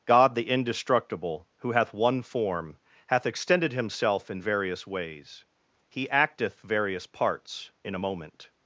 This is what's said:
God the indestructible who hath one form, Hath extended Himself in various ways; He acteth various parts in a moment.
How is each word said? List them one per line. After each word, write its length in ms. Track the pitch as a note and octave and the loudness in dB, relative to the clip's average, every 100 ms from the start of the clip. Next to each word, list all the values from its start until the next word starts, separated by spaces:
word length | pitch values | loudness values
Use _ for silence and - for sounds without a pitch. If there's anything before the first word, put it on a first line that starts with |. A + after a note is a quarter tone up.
| - | 6
God 260 | A#2+ C3+ | 6 6
the 160 | A#2+ A2+ | 4 0
indestructible 960 | B2+ A#2+ A2+ - B2 - F#2 E2+ D#2 - _ | 0 0 -4 0 0 0 -6 -6 -8 -12 _
who 160 | B2 | 0
hath 200 | A#2 A2+ | 0 0
one 280 | G#2 A#2 B2+ | 2 2 2
form, 560 | A2+ B2+ G#2 E2+ D#2+ D#2 _ _ - | -4 -2 0 -2 -6 -14 _ _ -2
Hath 180 | B2 | 0
extended 480 | B2 - - F3+ E3 | 0 -4 2 2 2
Himself 580 | B2+ A2+ - A2+ G2 - | -2 -4 0 2 2 -2
in 100 | F#2+ | -6
various 480 | F#2 G#2 F#2+ F2 - | -2 0 -2 -6 -6
ways; 580 | F#2+ E2+ D2+ C#2+ - _ _ _ _ _ | -6 -6 -12 -20 -20 _ _ _ _ _
He 180 | C3 C3 | -8 0
acteth 540 | C#3 D3+ - G#2+ _ | 2 0 0 -6 _
various 440 | F#2+ G#2+ G2+ F2+ | -4 -2 -2 -4
parts 680 | - - A2+ E2 - - - _ | -10 -2 -2 -2 -10 -16 -16 _
in 140 | G#2+ F#2+ | -8 -4
a 80 | |
moment. 480 | G2 F#2+ D#2+ _ - _ | -4 -6 -10 _ -20 _